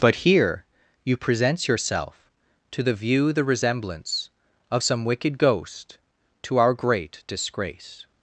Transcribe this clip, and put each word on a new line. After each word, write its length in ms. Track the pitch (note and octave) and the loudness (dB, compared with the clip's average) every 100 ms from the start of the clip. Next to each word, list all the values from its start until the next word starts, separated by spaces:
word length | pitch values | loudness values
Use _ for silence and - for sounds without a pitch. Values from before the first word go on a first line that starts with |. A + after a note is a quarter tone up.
But 140 | A#2+ | 4
here 500 | - E3+ F#3 G2 F#2+ _ _ _ _ | 4 4 4 4 -2 _ _ _ _
you 120 | C3 | -4
presents 520 | B2 - A#2 B2 E3+ - | -2 0 2 2 0 -2
yourself 580 | A2+ - F#2 D2+ - _ _ _ _ _ | -2 -2 -4 -6 -12 _ _ _ _ _
to 100 | - | -4
the 140 | B2 | -2
view 360 | G#2+ A2 C3+ D3 | -2 0 2 2
the 120 | D#3 | 0
resemblance 880 | C3+ B2 A#2+ B2 G#2 D#2+ - - - _ _ _ _ | 0 0 0 -2 -6 -8 -6 -6 -6 _ _ _ _
of 120 | B2 | -2
some 220 | - B2 | 0 -2
wicked 340 | A2+ A#2+ D3+ C3 | -2 -2 -2 2
ghost, 600 | C#3+ G2+ - - - - _ _ _ _ | 2 2 -4 -16 -18 -20 _ _ _ _
to 140 | - B2+ | -2 2
our 160 | A#2+ | 4
great 520 | B2 B2 G#2+ D#2+ - - | 2 0 0 -2 -16 -12
disgrace. 800 | G2 - - F#2 - - - - _ | -8 -8 -6 -8 -8 -20 -20 -20 _